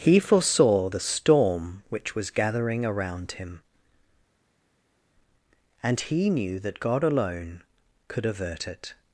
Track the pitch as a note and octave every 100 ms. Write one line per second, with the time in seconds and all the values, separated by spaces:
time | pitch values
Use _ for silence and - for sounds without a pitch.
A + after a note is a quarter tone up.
0 | E3+ F#3+ - G3 - - C3 G2+ F#2+ F#2
1 | - - - D3+ G2+ F2 E2+ F#2+ - A2
2 | - A2 G2 - G#2+ A2+ A#2 A2+ A#2 G2+
3 | F#2 F2+ F2+ - F2+ F2 _ _ _ _
4 | _ _ _ _ _ _ _ _ _ _
5 | _ _ _ _ _ _ _ _ A#2+ B2
6 | - D#3 G#3 D#3 F#2+ F#2 G2+ - A#2 C3
7 | D#3+ C#3 G2 F2 E2+ F2 _ _ _ _
8 | _ - A2+ G2+ F2+ E2 - - - -
9 | _